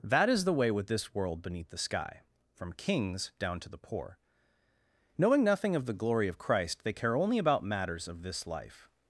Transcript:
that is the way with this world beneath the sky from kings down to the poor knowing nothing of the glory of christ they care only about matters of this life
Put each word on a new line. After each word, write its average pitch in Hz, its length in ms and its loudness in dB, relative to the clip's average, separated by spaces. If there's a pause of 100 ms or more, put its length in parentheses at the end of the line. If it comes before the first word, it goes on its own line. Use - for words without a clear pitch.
that 143 260 4
is 214 160 2
the 185 80 2
way 123 180 4
with 101 160 0
this - 260 -4
world 90 280 -2
beneath 87 280 -8
the 85 80 -12
sky - 440 -6 (340)
from 90 160 -8
kings 98 680 -2
down 90 220 -4
to - 100 -14
the - 80 -14
poor 92 400 -10 (1000)
knowing 254 260 6
nothing 202 300 2
of 135 120 0
the 117 80 -2
glory 110 340 2
of 87 100 -4
christ 92 460 0
they 110 80 0
care 117 240 0
only 208 220 2
about 151 260 2
matters 92 440 -4
of 85 140 -10
this 90 240 -8
life 76 440 -10 (200)